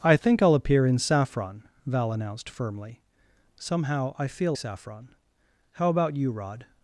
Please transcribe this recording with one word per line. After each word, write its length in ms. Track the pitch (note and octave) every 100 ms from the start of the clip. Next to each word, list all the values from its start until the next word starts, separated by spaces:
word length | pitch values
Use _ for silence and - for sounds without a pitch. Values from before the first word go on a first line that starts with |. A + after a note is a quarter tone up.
"I 140 | E3 D3+
think 240 | A#3 A#3
I'll 140 | F#3
appear 300 | D3 - C#3
in 120 | C3 B2+
saffron," 640 | - D3 C3 - F#2+ G#2 _ _
Val 260 | - B2+ A2+
announced 380 | A2 G#2+ G#2+ -
firmly. 520 | - A#2 G2+ G#2+ A#2 _ _ _ _ _
"Somehow 600 | _ - F3 C#3+ C#3+ C3 -
I 100 | C#3
feel 260 | - F3 C#3+
saffron. 520 | A#2 G2 - G#2+ B2+ _ _ _ _ _ _
How 160 | - F3
about 260 | E3+ E3
you, 160 | C#3+ C3+
Rod?" 340 | A2 G2 A2+ - _